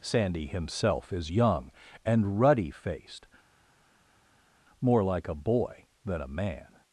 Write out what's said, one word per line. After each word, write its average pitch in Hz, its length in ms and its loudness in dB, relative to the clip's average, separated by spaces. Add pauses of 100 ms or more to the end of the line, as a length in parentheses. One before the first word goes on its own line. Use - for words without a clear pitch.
Sandy 87 460 0
himself 87 640 -2
is 85 180 -6
young 92 420 2 (340)
and 107 340 2
ruddy 120 320 4
faced, - 560 -10 (1500)
more 120 220 4
like 92 240 -2
a 85 60 -6
boy 107 520 -4 (200)
than 87 160 -4
a 65 60 -10
man. 80 400 -6 (240)